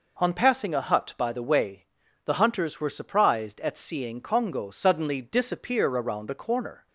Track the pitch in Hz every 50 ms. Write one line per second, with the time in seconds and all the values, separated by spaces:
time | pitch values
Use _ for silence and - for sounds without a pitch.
0 | _ _ _ - 175 180 175 - 214 269 247 - - 185 156 139 - - 170 -
1 | - - - - 127 117 113 123 120 127 151 143 117 98 98 98 _ _ _ _
2 | _ _ _ _ _ - 143 156 202 233 226 - 170 151 - - 156 143 - -
3 | 131 - - 202 214 165 123 110 110 104 - - 156 151 - - - - 175 143
4 | 127 117 117 123 - - 214 240 240 196 135 123 104 98 - - - 190 175 151
5 | 160 147 143 135 120 _ - 240 247 - 165 - - - 247 233 180 143 127 123
6 | 117 117 107 107 107 107 135 - - - 233 254 202 104 - - _ _